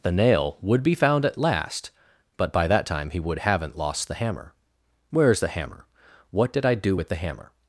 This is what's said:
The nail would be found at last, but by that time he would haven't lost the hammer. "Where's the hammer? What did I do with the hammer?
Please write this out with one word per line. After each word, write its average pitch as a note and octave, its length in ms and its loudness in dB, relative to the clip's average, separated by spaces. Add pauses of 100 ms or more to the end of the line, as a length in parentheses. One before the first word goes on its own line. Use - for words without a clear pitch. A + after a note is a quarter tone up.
The F#2 80 0
nail F2 500 2
would A#2+ 220 2
be E3 120 2
found C#3+ 300 2
at - 120 -2
last, B2+ 540 -4 (460)
but F2 160 -2
by E2+ 140 2
that G2 200 2
time D#2 240 -4
he F2+ 80 -4
would D#2+ 200 -4
haven't E2 400 -2
lost - 300 -4
the - 80 -8
hammer. G#2+ 380 -6 (560)
"Where's C#3+ 300 4
the F#2 80 -2
hammer? - 380 -8 (460)
What A2 220 0
did C3+ 120 -2
I B2+ 100 4
do G2 200 0
with E2+ 160 -2
the F#2 60 -4
hammer? D#2+ 380 -8 (160)